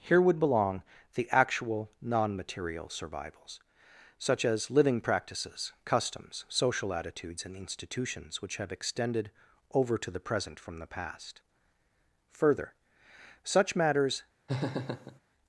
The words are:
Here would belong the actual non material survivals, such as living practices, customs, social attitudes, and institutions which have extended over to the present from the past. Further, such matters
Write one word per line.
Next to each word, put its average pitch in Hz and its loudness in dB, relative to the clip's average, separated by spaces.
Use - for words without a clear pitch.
Here 180 6
would 180 4
belong 107 4
the 120 -2
actual 113 2
non 110 2
material 82 -6
survivals, 78 -12
such - 0
as 113 0
living 135 6
practices, - -4
customs, - -2
social 117 0
attitudes, 85 -8
and 92 -12
institutions - -8
which - -8
have 95 -6
extended 113 -2
over 120 2
to - -8
the 90 -8
present 90 -4
from 82 -14
the 82 -12
past. - -12
Further, - 2
such - 2
matters 143 2